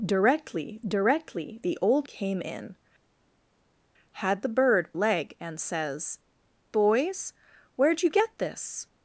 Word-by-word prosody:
Directly 210 - +1
directly 220 - 0
the 345 - -1
old 285 +2 +3
came 195 -9 -4
in, - - -9 1.4
had 195 0 -1
the 265 - -1
bird 225 -8 +4
leg 185 -3 0
and 165 -1 -8
says: 155 -2 -3 0.5
"'Boys, 230 - +2 0.4
where'd 315 +6 +4
you 345 - +6
get 420 +7 +3
this?' - - -5
215 Hz, 115 wpm, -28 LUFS, 185-280 Hz, 1.4 s, you